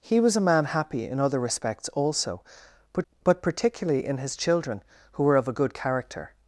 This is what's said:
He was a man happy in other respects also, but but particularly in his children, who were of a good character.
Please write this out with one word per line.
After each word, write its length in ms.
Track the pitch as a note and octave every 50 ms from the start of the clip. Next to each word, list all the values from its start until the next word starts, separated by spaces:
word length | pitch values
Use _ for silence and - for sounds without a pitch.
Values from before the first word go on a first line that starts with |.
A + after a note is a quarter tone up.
| _
He 160 | - A3 A3+
was 160 | A3+ A#3+ -
a 60 | A3
man 240 | G3 F3+ E3 D#3+ D3+
happy 420 | C#3 - D#3+ D3+ - - A#2+ -
in 120 | - B2+ C3+
other 200 | C#3 C#3 C#3+ C3
respects 480 | B2 A#2 - - - A2+ G#2+ - - -
also, 520 | - C#3+ C#3+ D3+ D3+ - - - F2 F#2 _ _ - - - - _ _ _ _
but 140 | - F#3 F3+ _ _ _ _
but 200 | F3+ F3 F3+ -
particularly 600 | F3 D#3 - - A#3 - - F#3+ E3+ C#3+ C3 -
in 140 | - C#3
his 180 | B2+ C3 C3+ -
children, 460 | - - E3+ E3+ E3+ D#3 C3+ G#2+ F#2+ _ _ _ _ _ _
who 120 | _ - C#3+
were 120 | C#3+ C#3+
of 120 | C3+ A#2+
a 60 | C3
good 240 | A#2 - C#3 B2 -
character. 560 | - - C3+ C3 B2+ - _ - F2 D#2 - _ _ _